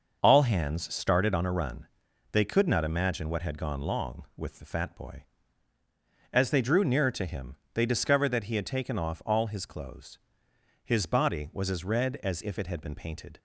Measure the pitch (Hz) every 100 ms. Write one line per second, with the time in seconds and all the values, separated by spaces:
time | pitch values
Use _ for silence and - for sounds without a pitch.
0 | _ _ 104 139 127 95 73 82 - -
1 | - 90 104 90 90 90 69 60 - _
2 | _ _ _ 107 107 190 196 92 78 82
3 | 92 90 78 82 80 73 78 71 73 120
4 | 67 - - - 76 - - 85 87 -
5 | 67 65 - _ _ _ _ _ _ _
6 | _ _ _ 120 131 143 117 170 170 131
7 | 135 - 90 76 64 - _ - 117 120
8 | - 143 139 120 101 110 95 131 127 110
9 | 80 82 - 110 113 101 - 80 67 60
10 | - - _ _ _ _ _ _ - 113
11 | 90 123 151 80 76 90 92 90 90 113
12 | 131 127 98 87 107 98 90 85 80 73
13 | 85 78 76 73